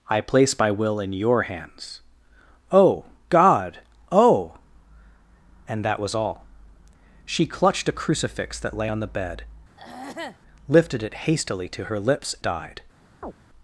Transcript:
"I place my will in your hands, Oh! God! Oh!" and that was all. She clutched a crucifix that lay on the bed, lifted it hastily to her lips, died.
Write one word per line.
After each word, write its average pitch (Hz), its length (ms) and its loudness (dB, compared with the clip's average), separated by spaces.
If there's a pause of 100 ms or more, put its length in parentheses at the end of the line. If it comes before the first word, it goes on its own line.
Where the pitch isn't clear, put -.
"I 107 120 2
place 131 360 2
my 107 140 2
will 107 280 -2
in 98 140 -6
your 107 300 2
hands, - 580 -12 (720)
Oh! 160 340 6 (240)
God! 160 520 4 (300)
Oh!" 175 460 4 (1080)
and 107 180 -6
that 107 140 0
was 104 160 -4
all. 107 320 -4 (760)
She - 220 -2
clutched - 420 0
a 147 60 -2
crucifix - 680 -6
that - 160 -8
lay 107 140 -4
on 107 140 -4
the 104 60 -6
bed, 90 360 -10 (1200)
lifted 143 340 4
it - 220 -12
hastily 104 460 -4
to 95 160 -10
her 107 120 -6
lips, 123 440 -2
died. 80 420 -6 (800)